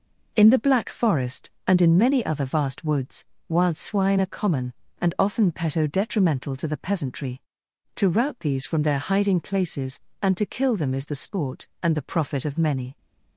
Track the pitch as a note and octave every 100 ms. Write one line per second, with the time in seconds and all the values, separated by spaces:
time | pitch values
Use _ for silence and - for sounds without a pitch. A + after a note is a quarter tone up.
0 | _ _ _ - G#3+ B3 C#4 B3+ - -
1 | A#3 D#3 B2 - - _ - F3+ E3+ E3
2 | A#3+ C#4 F#3+ D3 C3 D#3+ C#3 - D3+ D3
3 | C3 - - - _ E3 F3+ D#3+ - G3+
4 | F#3+ G3 F#3+ - G#3 C#3+ B2 - - _
5 | E3+ - G3+ - G3 - E3 D#3+ D3+ F#3+
6 | A3 G#3+ F3+ C3 - C3+ D#3 D3+ - G3+
7 | C3 - C3 B2+ _ _ _ _ _ -
8 | G3 F3 C#4+ C#4 D3+ C3+ - D#3 D3+ C#3
9 | - G3 G3+ F3+ - G3 F3+ - C3 -
10 | - - G3 F#3 G#3 - C4+ G#3 C#3 C3+
11 | - D3 - G3 C#3 - - _ E3+ D3+
12 | - E3+ C#3+ C#3 D3 C#3+ D#3+ C3+ B2+ -
13 | _ _ _